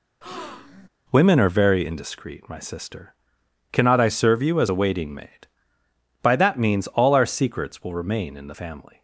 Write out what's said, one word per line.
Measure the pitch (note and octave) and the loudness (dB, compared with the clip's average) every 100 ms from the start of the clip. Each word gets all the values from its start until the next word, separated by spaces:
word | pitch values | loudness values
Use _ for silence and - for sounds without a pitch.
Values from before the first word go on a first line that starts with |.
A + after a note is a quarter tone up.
| _ _ F4+ F4+ D#4+ - - - - _ _ | _ _ -16 -14 -14 -18 -20 -20 -20 _ _
"Women | B2+ F#3 D#3+ | 4 6 6
are | F#2+ | 4
very | F#2+ G2+ F#2+ D#2+ | 4 4 2 -2
indiscreet, | D#2+ D2 - - C#2+ - | -8 -10 -14 -16 -16 -16
my | D#2 | -16
sister. | - D#2+ - F#2 F#2 _ _ _ _ _ _ | -14 -14 -14 -16 -20 _ _ _ _ _ _
Cannot | - B2 B2 | 0 4 4
I | A2+ | 2
serve | - A#2 A2+ | 2 2 2
you | C#3+ E3 | 0 0
as | G#2+ | 0
a | |
waiting | F#2 G2 F2+ D2+ | 0 0 0 -6
maid? | C#2+ - _ _ _ _ _ _ _ _ _ | -10 -16 _ _ _ _ _ _ _ _ _
By | A#2+ | 0
that | C3 G3 C3 | 2 0 0
means | A2 G2+ - | 0 0 -2
all | - C3 | 0 4
our | C#3 A#2 | 4 2
secrets | - C3 - C#2+ - | -2 -4 -4 -8 -10
will | F2+ | -8
remain | F2 F2 A2+ D#2+ | -6 -4 -4 -6
in | C#2 C#2+ | -10 -16
the | |
family." | D2 E2+ D2+ - _ | -12 -12 -12 -18 _